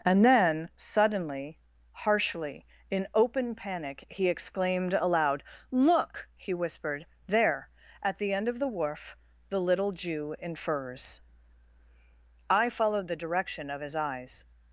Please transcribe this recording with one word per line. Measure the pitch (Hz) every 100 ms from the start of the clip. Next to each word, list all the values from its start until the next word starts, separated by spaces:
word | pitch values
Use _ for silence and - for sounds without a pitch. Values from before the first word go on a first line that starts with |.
And | 180 190
then | 233 254 175 156 165
suddenly, | - - 214 214 208 160 139 143 - _ _ _
harshly, | - 214 208 - 202 147 147 - - -
in | 196 190
open | - 240 269 240
panic, | 226 202 180 147 139 -
he | - 180
exclaimed | 170 - 190 185 185 185
aloud: | 180 185 170 151 139 - - -
"Look!" | 254 277 339 - - -
he | _ -
whispered. | 175 170 - 156 143 - _ -
"There, | 214 202 139 - _ - -
at | 202 185
the | 202
end | 196 226
of | 240
the | 277
wharf | 202 147 156 - - _ _ _
the | 190
little | 180 180 202
Jew | 175 175 156 147 156
in | 170
furs!" | 165 - 147 127 127 - - - _ _ _ _ _ _ _ _ _ _ _ _
I | 190 240
followed | - 220 208 180
the | 160
direction | 160 175 185 - 143
of | 143
his | 147 156
eyes. | 151 127 127 - - _ _